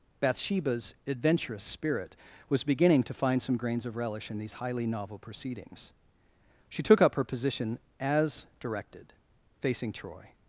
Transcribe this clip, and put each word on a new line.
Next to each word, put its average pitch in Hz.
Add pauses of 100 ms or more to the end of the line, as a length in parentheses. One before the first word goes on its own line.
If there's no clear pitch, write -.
(180)
Bathsheba's 135 (140)
adventurous 131
spirit 120 (320)
was 135
beginning 147
to -
find 131
some 127
grains 117
of 113
relish 113
in 107
these 107
highly 123
novel 107
proceedings. - (760)
She -
took 214
up 165
her 135
position 123 (180)
as 147 (140)
directed, 104 (460)
facing 123
Troy. - (140)